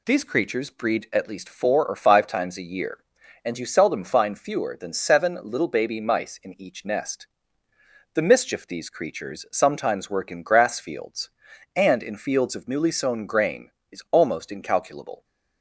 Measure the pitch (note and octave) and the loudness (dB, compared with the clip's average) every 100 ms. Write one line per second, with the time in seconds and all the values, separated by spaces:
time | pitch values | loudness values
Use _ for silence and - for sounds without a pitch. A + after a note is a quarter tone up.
0 | - C#4 - B2 F#2+ B2 C#3+ _ A#2 A2 | 2 0 2 -2 -2 -4 -6 _ -2 -2
1 | G#2 G#2 G#2 G2 - - B2 C#3 D3 G2 | 0 -2 -2 -10 -12 -2 2 2 2 2
2 | A#2 G#2 G#2 G2+ F2+ F2+ F2 F#2 D#2 - | 6 6 6 -4 -4 -8 -8 -6 -6 -8
3 | _ _ - - A#2+ B2 B2 - G3 C3 | _ _ -20 -10 -8 -8 2 4 4 2
4 | F2+ B2 G#2 G2+ - G#3 D2 B1 F2 E2 | 0 2 2 -4 -6 -4 -4 -8 -10 -8
5 | - D3 F3 F3 G#2+ B2 E3 A#2 A2 A2 | 2 4 4 -4 -6 -2 0 0 0 -2
6 | A2 G#2 - - G2 F#2 F#2 - G2 G2+ | 0 -2 -2 -14 -18 -16 -16 -12 -6 -4
7 | - - - _ _ _ _ _ _ _ | -6 -14 -16 _ _ _ _ _ _ _
8 | _ - E3 B3+ - G2+ - E2+ D#2 - | _ -2 4 4 4 -8 -6 -10 -10 -10
9 | D#2+ - C#2+ D2+ - - C#3+ D3 B2+ G2+ | -10 -10 -12 -12 -10 2 2 2 -2 -4
10 | - G2 F2+ F2 D#2+ A2 A#2+ - - C#2 | -4 -6 -4 -12 4 6 6 0 -10 -12
11 | - - - _ _ - _ - F#3+ B2 | -12 -14 -16 _ _ -20 _ 0 2 2
12 | - G2+ - C3+ B2 G2+ - C#3 E3 - | -2 -8 -2 0 0 -4 -6 -2 -2 0
13 | C3+ A#2 G2+ G#2+ G2 B1 A#1 _ _ - | -4 -4 -2 0 0 -4 -18 _ _ -20
14 | - D#3+ D3 E2 - G2+ - F#2+ - C#2+ | 2 4 4 0 -8 -12 0 0 0 -14
15 | C2 - _ _ _ _ | -14 -16 _ _ _ _